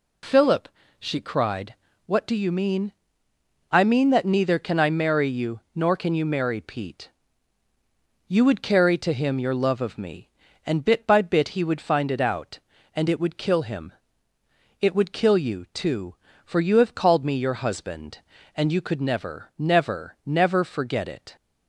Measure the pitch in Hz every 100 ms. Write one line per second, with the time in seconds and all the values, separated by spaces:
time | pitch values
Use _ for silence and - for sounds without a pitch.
0 | _ _ - 269 285 170 - _ _ _
1 | - 147 - 151 113 98 101 - _ _
2 | - 208 - 226 190 180 196 190 202 _
3 | _ _ _ _ _ _ _ 170 208 240
4 | 269 254 190 196 185 170 - 165 151 160
5 | 160 151 139 123 117 113 _ 160 165 180
6 | 175 160 156 143 127 113 - 127 92 -
7 | - _ _ _ _ _ _ _ _ _
8 | _ _ _ 190 254 247 - 202 175 175
9 | 175 127 147 135 127 127 131 127 117 -
10 | 92 78 _ _ _ _ - 156 147 226
11 | - 208 180 160 143 190 165 156 - 151
12 | 143 131 123 90 73 - _ _ _ -
13 | 160 170 170 - - 170 113 95 80 _
14 | _ _ _ _ _ _ _ _ 202 190
15 | 196 - 220 202 131 95 90 - 180 117
16 | 90 - _ _ _ 175 170 214 233 -
17 | 185 170 139 135 127 123 123 95 - 80
18 | 78 - _ - - - 151 175 - 151
19 | 131 120 87 78 - - 156 170 151 90
20 | 85 _ - 160 180 185 175 - 123 120
21 | 90 67 - - _ _